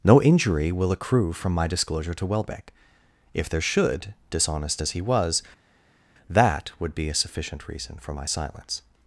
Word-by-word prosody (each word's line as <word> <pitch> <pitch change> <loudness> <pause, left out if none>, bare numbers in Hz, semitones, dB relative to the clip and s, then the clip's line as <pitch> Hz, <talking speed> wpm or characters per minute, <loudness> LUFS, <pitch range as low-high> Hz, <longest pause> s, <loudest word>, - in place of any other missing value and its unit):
No 140 - +10
injury 100 - +4
will 90 +1 0
accrue 100 -1 +1
from 95 0 -3
my 85 -1 +1
disclosure 85 -1 -2
to 95 - -5
Welbeck. 105 +3 -4 0.6
If - - -3
there 80 - -2
should, 100 +5 0 0.2
dishonest 80 -2 0
as 75 - 0
he 90 - -6
was, 85 -7 +2 0.9
that - - +3
would 85 -2 -5
be 80 -2 -4
a 75 - -5
sufficient - - -2
reason - - -10
for - - -11
my 70 0 -9
silence. 75 - -4
85 Hz, 165 wpm, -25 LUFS, 80-95 Hz, 0.9 s, No